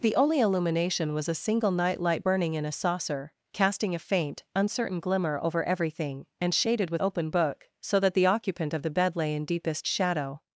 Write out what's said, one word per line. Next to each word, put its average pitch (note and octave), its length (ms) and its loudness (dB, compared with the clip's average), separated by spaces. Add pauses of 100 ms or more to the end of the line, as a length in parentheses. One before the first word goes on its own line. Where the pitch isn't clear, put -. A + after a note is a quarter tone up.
The A3 140 2
only D4 240 4
illumination F3 720 2
was D3+ 160 -2
a E3 60 0
single A3 340 0
night F3+ 320 0
light E3+ 240 0
burning F#3 320 0
in D3+ 100 -2
a D3+ 60 -2
saucer, D#3 640 -4 (200)
casting G3 440 0
a - 20 -6
faint, D#3+ 460 -2 (100)
uncertain G3 460 0
glimmer F3+ 420 0
over E3 220 0
everything, D#3 600 -4 (140)
and F3 140 0
shaded F3+ 340 0
with E3 140 -2
open E3+ 320 -2
book E3 380 -2 (120)
so - 180 2
that F#3+ 140 4
the F3+ 140 6
occupant F3 480 0
of D3 80 -4
the D#3 80 -2
bed F3+ 240 2
lay D#3 180 0
in D3+ 100 -2
deepest D#3+ 440 -4
shadow. D3+ 540 -2 (180)